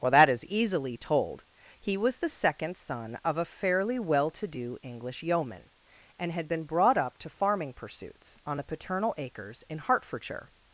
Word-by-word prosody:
Well, 125 - +2
that 150 +2 +12
is 125 -3 +1
easily 180 - +1
told. - - 0 0.3
He 200 - -1
was 240 +6 +2
the 340 - 0
second 155 - +2
son 115 -7 -3
of 165 -1 +1
a 170 - +1
fairly 195 +8 +1
well 155 -7 +3
to 210 +6 -4
do 125 -7 -7
English 125 0 -9
yeoman, 165 -7 -1 0.5
and 175 -1 -3
had 165 -2 -4
been 165 0 -2
brought 170 - +5
up 125 - 0
to 160 - -8
farming 180 -7 0
pursuits - - -7
on 145 -1 -4
the 145 - -5
paternal 185 +8 -2
acres 120 -6 -8
in 155 0 -8
Hertfordshire. 255 +9 -1
160 Hz, 180 wpm, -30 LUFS, 130-190 Hz, 0.5 s, that